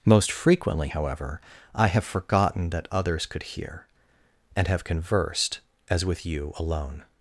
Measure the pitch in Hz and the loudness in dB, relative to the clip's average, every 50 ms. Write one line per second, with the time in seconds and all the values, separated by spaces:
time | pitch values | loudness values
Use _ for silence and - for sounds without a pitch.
0 | _ 127 110 104 98 - - - - 160 185 180 - - - 80 73 67 - 78 | _ 8 8 8 6 2 -6 0 4 4 4 4 2 -2 -2 -2 -4 -2 -2 -4
1 | 76 71 - - 67 65 76 - - - - - - _ - 104 110 101 87 110 | -4 -4 -4 -6 -8 -8 -8 -10 -14 -20 -20 -20 -20 _ 2 4 4 4 4 2
2 | - - - 98 - - 104 98 98 - - 90 87 85 85 82 - - - 95 | 0 0 -4 -4 -2 2 2 4 4 2 2 -2 -4 -2 -4 -6 -6 -2 -4 -2
3 | 92 90 82 80 - - - - - - - - - - 85 85 - _ _ _ | 0 0 -2 -2 -4 -8 -8 -12 -10 -10 -10 -10 -10 -10 -12 -16 -18 _ _ _
4 | _ _ _ _ _ _ _ _ _ _ - 101 92 92 95 85 - - 87 80 | _ _ _ _ _ _ _ _ _ _ -2 0 2 2 0 -2 0 -2 -4 -4
5 | 82 - 110 98 82 - - - - - - - _ _ _ _ _ - 90 87 | 0 0 0 0 0 0 -2 -4 -4 -4 -6 -12 _ _ _ _ _ -2 -2 0
6 | 92 92 87 - - 85 78 73 73 76 - - 82 80 82 78 73 69 71 73 | 0 0 -2 -2 -4 -6 -4 -4 -6 -8 -8 -6 -4 -2 -2 -4 -4 -8 -10 -14
7 | - _ _ _ | -16 _ _ _